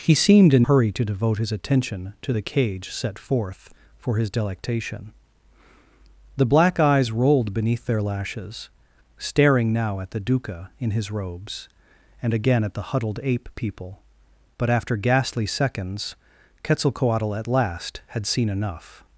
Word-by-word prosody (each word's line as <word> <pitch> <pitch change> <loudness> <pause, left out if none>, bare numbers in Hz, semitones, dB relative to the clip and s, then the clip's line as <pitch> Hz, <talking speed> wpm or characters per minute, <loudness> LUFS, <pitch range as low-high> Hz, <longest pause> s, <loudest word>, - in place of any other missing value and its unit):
He 160 - +6
seemed 195 -2 +8
in 120 -2 +7
hurry 120 -4 +4
to 125 - -1
devote 110 0 -1
his 115 -1 -2
attention 105 -3 -2
to 130 - -2
the 110 -3 -1
cage 100 -7 -2
set 110 -5 -5
forth 110 -8 -4 0.3
for 110 - -3
his 115 -2 -1
delectation. 110 0 -5 1.3
The 135 - +3
black 165 +8 +5
eyes 140 -6 +4
rolled 125 -1 +2
beneath 115 +2 -2
their 110 -3 0
lashes, 100 -1 -7 0.5
staring 130 -6 +3
now 110 -4 -2
at 95 -1 -10
the 110 - -5
Duca 105 -6 -3
in 115 -4 -2
his 105 -1 -3
robes, 100 -1 -8 0.5
and 115 - -1
again 115 0 +2
at 105 - -6
the 105 - -8
huddled 110 -6 -2
ape 125 -3 -2
people. 95 -3 -8 0.6
But 120 -1 -1
after 120 0 +1
ghastly 125 0 +1
seconds, 105 -8 -3 0.5
Quetzalcoatl 120 -8 0
at 110 +2 -7
last 120 -10 -2
had 105 -3 -5
seen 115 -2 +1
enough. 100 -4 -7
115 Hz, 150 wpm, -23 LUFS, 105-130 Hz, 1.3 s, seemed